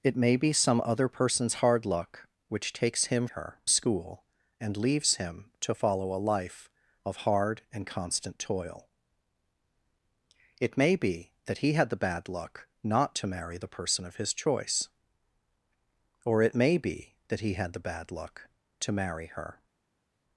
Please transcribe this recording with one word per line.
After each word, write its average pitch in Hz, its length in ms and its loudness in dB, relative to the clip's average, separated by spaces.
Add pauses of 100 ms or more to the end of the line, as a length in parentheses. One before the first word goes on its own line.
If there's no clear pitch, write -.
It 131 140 4
may 123 180 6
be 151 160 2
some 120 320 4
other 117 240 2
person's 123 480 0
hard 120 300 4
luck 85 420 -4 (200)
which - 260 -4
takes - 320 0
him 120 220 0
her - 400 -12
school 90 560 0 (360)
and 104 180 -4
leaves 139 380 2
him 85 360 -8 (100)
to - 140 0
follow 95 380 0
a 95 80 -2
life 101 480 -2 (360)
of 98 200 -6
hard 104 460 2
and 101 160 -8
constant 90 500 -6
toil. 90 500 -6 (1700)
It 120 160 0
may 151 180 6
be 87 380 -2 (140)
that - 100 -4
he 147 160 2
had 147 160 2
the 110 80 -4
bad 90 320 -2
luck 85 380 -10 (160)
not 117 320 2
to - 120 -4
marry 87 300 -6
the 95 100 -8
person 90 380 -6
of 90 120 -12
his 104 160 -4
choice, - 560 -2 (1300)
or 110 200 4
it 113 100 4
may 139 240 4
be - 400 -4 (120)
that 107 120 -2
he 107 120 -2
had 90 200 -4
the 90 60 -8
bad 82 320 -8
luck 80 360 -12 (340)
to - 100 -4
marry 87 360 -2
her. - 340 -12 (760)